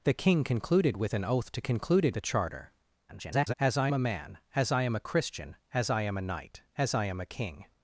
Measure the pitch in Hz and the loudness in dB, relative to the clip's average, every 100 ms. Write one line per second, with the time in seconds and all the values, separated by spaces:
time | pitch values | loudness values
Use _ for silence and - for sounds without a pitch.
0 | - - 190 170 131 117 - 180 165 101 | 2 4 4 4 4 0 4 4 4 0
1 | 107 107 98 127 - - - 113 - 180 | 0 0 0 0 0 -6 -2 -2 4 4
2 | 147 104 - 113 85 67 - _ _ _ | 4 0 -2 -2 -2 -6 -14 _ _ _
3 | _ 101 - 120 120 - 135 135 135 139 | _ -14 -2 0 0 2 2 2 0 0
4 | 123 92 73 95 _ - 131 127 127 107 | 0 -2 -8 -16 _ -2 0 0 0 -2
5 | - 170 - - 73 85 _ 127 113 110 | 0 -2 -2 -10 -12 -14 _ -4 0 0
6 | 104 98 95 82 - - _ - 135 120 | 0 -2 -4 -6 -8 -20 _ -4 -2 0
7 | 104 92 90 - 95 76 - _ | -2 -4 -8 -6 -8 -8 -20 _